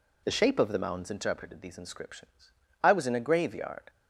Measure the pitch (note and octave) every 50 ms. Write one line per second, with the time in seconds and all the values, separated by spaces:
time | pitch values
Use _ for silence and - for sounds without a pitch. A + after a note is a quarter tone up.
0 | _ _ _ _ _ - - - - C4+ C4+ - B2 G2+ G2+ F#2+ F#2+ F#2 F2 F2+
1 | F2+ - G2+ G2+ - G#2+ F2+ - - E2+ E2+ D#2+ F#2 F#2 - - F2+ - - -
2 | - - - - - _ _ _ - _ _ _ _ _ _ _ - E3+ G3+ F3+
3 | C3 B2+ A#2+ A#2+ A#2 C3 D#3+ E3+ E3+ A2+ G#2 - - - - - _ - _ _
4 | _